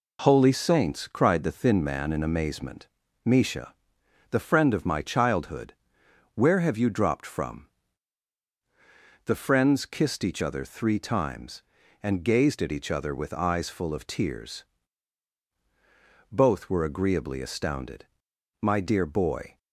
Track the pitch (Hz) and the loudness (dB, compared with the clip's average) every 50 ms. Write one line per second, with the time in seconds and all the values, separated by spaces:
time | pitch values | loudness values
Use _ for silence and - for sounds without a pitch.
0 | _ _ _ - - 139 139 139 131 135 131 - - - 175 160 104 76 69 - | _ _ _ 2 4 6 6 8 6 6 4 4 2 2 2 4 2 0 -2 -6
1 | - - - - 131 107 90 80 69 82 - - - 127 107 92 76 71 69 69 | -12 -14 -2 2 2 2 2 2 0 -4 -6 0 2 2 4 4 2 0 -2 -2
2 | 71 76 78 76 78 80 82 82 80 76 69 - - 64 - - - _ _ _ | -2 -2 -2 0 0 0 0 0 -2 -4 -4 -6 -10 -12 -12 -16 -20 _ _ _
3 | _ _ _ _ _ 120 123 131 120 - - - 60 - _ _ _ _ _ _ | _ _ _ _ _ 4 4 4 4 2 -2 -8 -10 -12 _ _ _ _ _ _
4 | _ _ _ _ _ _ - 110 - - 170 160 156 139 110 90 - 87 78 76 | _ _ _ _ _ _ -4 -4 0 2 2 4 4 4 2 2 0 -2 -2 -2
5 | - - - - 120 123 110 87 - - 82 65 58 - _ _ _ _ _ _ | -4 -4 0 0 2 2 0 -2 -4 -6 -10 -12 -12 -14 _ _ _ _ _ _
6 | _ _ _ _ _ _ _ - 117 156 190 190 170 165 110 107 123 117 92 - | _ _ _ _ _ _ _ 2 2 4 4 4 2 0 0 0 0 0 2 2
7 | 104 82 71 - - - - - 71 60 57 55 - _ _ _ _ _ _ _ | 0 0 0 -2 -8 -10 -8 -6 -6 -6 -8 -16 -20 _ _ _ _ _ _ _
8 | _ _ _ _ _ _ _ _ _ _ _ _ _ _ _ _ _ _ _ - | _ _ _ _ _ _ _ _ _ _ _ _ _ _ _ _ _ _ _ -20
9 | _ - _ _ _ - 110 - - - 135 131 131 143 143 131 - _ - - | _ -20 _ _ _ -4 -4 -2 0 2 2 4 4 4 2 2 -2 _ -4 -2
10 | 160 135 - - 113 95 - - 85 73 69 67 65 - - - 113 110 107 101 | -2 -2 -2 -4 -4 -4 -2 -4 -4 -4 -4 -6 -10 -10 -10 -2 0 0 0 0
11 | - - 123 101 80 69 62 60 60 - - - _ _ _ _ _ _ _ _ | -2 -4 -4 -4 -4 -4 -8 -12 -14 -16 -18 -18 _ _ _ _ _ _ _ _
12 | - 104 98 90 80 - 107 120 139 151 - - 90 69 73 71 - - 82 73 | -4 -4 -4 -2 0 2 4 4 4 2 2 0 -4 -4 -4 -6 -4 -4 -6 -4
13 | 69 73 69 65 76 71 - - 87 87 87 87 80 - - - 90 80 76 73 | -4 -6 -6 -6 -6 -8 -4 -4 -2 0 0 -2 -4 -6 -8 -8 -6 -6 -6 -8
14 | - - - - 110 76 64 53 57 - - - - _ _ _ _ _ _ _ | -8 -10 -4 -4 -4 -4 -4 -8 -12 -14 -16 -16 -16 _ _ _ _ _ _ _
15 | _ _ _ _ _ _ _ _ _ _ _ _ _ _ _ _ _ _ _ _ | _ _ _ _ _ _ _ _ _ _ _ _ _ _ _ _ _ _ _ _
16 | _ _ _ _ _ _ 107 95 135 127 101 87 - - 95 87 80 78 69 87 | _ _ _ _ _ _ 2 4 6 6 6 2 0 -2 0 0 0 -2 -2 0
17 | 95 98 92 80 - 69 67 65 65 - - - - 80 71 67 65 - 52 - | 0 2 0 0 -2 -4 -8 -8 -8 -8 -6 -4 -4 -4 -4 -4 -8 -10 -14 -18
18 | - _ _ _ _ _ _ _ _ _ _ _ - 104 104 104 92 - 110 98 | -20 _ _ _ _ _ _ _ _ _ _ _ -2 0 0 0 0 0 0 0
19 | 87 76 73 104 92 80 64 - - - _ _ _ _ | 0 0 0 0 0 0 -2 -4 -8 -14 _ _ _ _